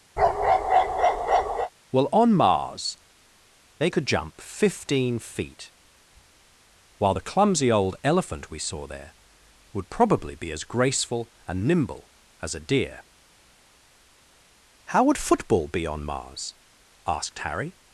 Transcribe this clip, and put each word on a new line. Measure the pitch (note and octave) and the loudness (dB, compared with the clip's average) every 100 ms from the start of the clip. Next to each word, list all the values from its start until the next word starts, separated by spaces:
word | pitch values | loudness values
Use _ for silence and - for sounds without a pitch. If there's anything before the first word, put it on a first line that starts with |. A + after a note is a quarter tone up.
| _ - - - - - - - - - - - - - - - - _ _ | _ 0 2 2 2 2 4 4 4 2 0 2 2 2 2 -4 -6 _ _
Well, | C3 C#3 | 0 4
on | G3+ A#3 | 4 6
Mars | F#3+ G#2 D2+ C2+ - - - _ _ _ _ _ _ _ _ | 6 6 4 -2 -8 -10 -10 _ _ _ _ _ _ _ _
they | E3 | 0
could | F3 C3+ | 0 0
jump | G2+ D#2 - | -2 -2 -14
fifteen | - - G#3 - - C#3 B2+ A#2 | -18 0 0 0 -2 0 0 -2
feet, | - - D2+ - - _ _ _ _ - _ _ _ _ _ _ _ _ | -6 -8 -8 -10 -20 _ _ _ _ -20 _ _ _ _ _ _ _ _
while | G2 | 0
the | F#2+ - | 0 -2
clumsy | F#3 G#3 F3 C3 | 2 2 4 4
old | A2 F#2+ F2+ | 4 2 0
elephant | C3+ F3+ - D2+ C#2 | 0 0 -2 -10 -12
we | D#2 | -10
saw | - D#2 C#2+ | -8 -8 -10
there | C#2+ C#2+ _ _ _ _ _ _ | -14 -16 _ _ _ _ _ _
would | G2+ - | -10 -8
probably | - A#3 D3 D2+ | 0 2 2 -2
be | C#2 E2 | -10 -8
as | D2+ | -8
graceful | - A2+ B2+ B2+ - A#2 A2+ _ - | -6 0 0 0 -4 -6 -8 _ -8
and | F#2 A2+ | -2 0
nimble | F3 A#2 C#2 - _ _ _ | 0 0 -6 -18 _ _ _
as | E2 | -10
a | D#2+ | -10
deer." | D2+ C3+ D2+ - - _ _ _ _ _ _ _ _ _ _ _ _ _ _ _ _ _ - | -2 -2 -2 -8 -20 _ _ _ _ _ _ _ _ _ _ _ _ _ _ _ _ _ -2
"How | G3+ | 2
would | C4 D4 | 4 2
football | - E4+ - G2 D2 | 2 0 4 0 2
be | F#2 | -4
on | E2 D2+ | -4 -6
Mars?" | D2 C#2 B1 D2+ - - _ _ _ _ | -6 -8 -10 -12 -14 -14 _ _ _ _
asked | - D2 - - | -4 -4 -6 -8
Harry. | D2+ E2 D3+ _ _ | -6 -6 -6 _ _